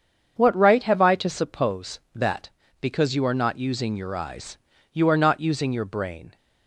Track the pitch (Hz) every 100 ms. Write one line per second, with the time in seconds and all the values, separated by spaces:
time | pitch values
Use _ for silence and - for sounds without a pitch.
0 | _ _ _ - 233 180 196 233 226 190
1 | 185 190 180 - 160 - 123 92 92 -
2 | _ 113 113 90 - _ _ _ 131 -
3 | 147 139 131 127 117 127 131 123 117 104
4 | 92 92 76 64 - - _ _ _ 160
5 | 160 156 156 - 160 147 135 120 101 104
6 | 92 82 - _ _ _